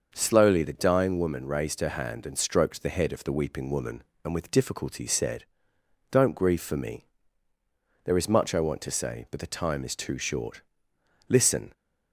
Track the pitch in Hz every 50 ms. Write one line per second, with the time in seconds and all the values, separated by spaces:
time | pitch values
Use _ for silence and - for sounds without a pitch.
0 | _ _ _ - - - 113 110 107 104 95 85 78 65 71 - - 92 90 92
1 | 92 95 92 87 85 80 71 64 65 69 73 73 76 76 - - 82 73 71 76
2 | 65 58 57 58 - 71 67 - - - - 90 80 - - - - 78 - -
3 | 82 71 65 - - - 69 76 73 69 - - 65 67 71 69 62 58 58 58
4 | - _ _ _ _ 76 85 82 - - - 131 127 - - - - 65 - -
5 | - 117 - - - - - - - _ _ _ _ _ _ _ _ _ _ _
6 | _ _ - 131 135 113 - - 92 92 87 82 - - 82 71 62 57 57 -
7 | _ _ _ _ _ _ _ _ _ _ _ _ _ _ _ _ _ _ _ _
8 | _ - 90 90 85 - 110 110 - - - 87 80 78 67 - - - - -
9 | - 60 58 58 58 _ - 69 - - - - 90 82 73 69 65 62 - -
10 | - - 67 65 - - - 65 57 57 - - _ _ _ _ _ _ _ _
11 | _ _ _ _ _ _ 117 127 - - - 60 53 - - _ _ _ _ _
12 | _ _